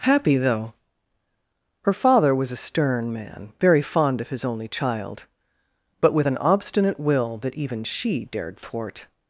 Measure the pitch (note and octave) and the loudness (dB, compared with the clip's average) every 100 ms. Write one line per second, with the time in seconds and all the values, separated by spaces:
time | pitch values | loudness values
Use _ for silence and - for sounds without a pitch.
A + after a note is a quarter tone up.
0 | B3+ C#4 C#4+ C3+ B2+ A2 A2+ - _ _ | 4 2 4 2 2 0 -4 -14 _ _
1 | _ _ _ _ _ _ _ _ - F#3+ | _ _ _ _ _ _ _ _ -2 2
2 | C4 B3+ D3 C3+ B2+ B2 - - C#3+ B2 | 4 6 4 2 -2 -6 -4 0 0 0
3 | A#2 A2+ G#2+ - F#2 _ F#3 D3+ - E3 | -4 -6 -10 -14 -16 _ 4 4 2 0
4 | C#3+ B2 A#2 C3 B2+ A2+ A2 - C3+ A2+ | 2 0 -4 -4 -4 -4 -8 -2 -2 -2
5 | G2+ G2 - _ _ _ _ _ _ _ | -6 -12 -18 _ _ _ _ _ _ _
6 | E3+ D#3 C#3+ B2+ D3 G3+ - G#3 G3 - | 2 4 0 0 2 2 2 0 0 0
7 | D3 C#3 A#2 A2+ C3 D3+ C#3 A#2 A2+ - | 0 2 0 -4 -6 -4 -6 -6 -6 -6
8 | A#3 D3 A2+ G#2+ E2 F#2+ - A#2 G#2+ - | -2 -4 -4 -6 -6 -10 -10 -8 -8 -10
9 | - _ | -20 _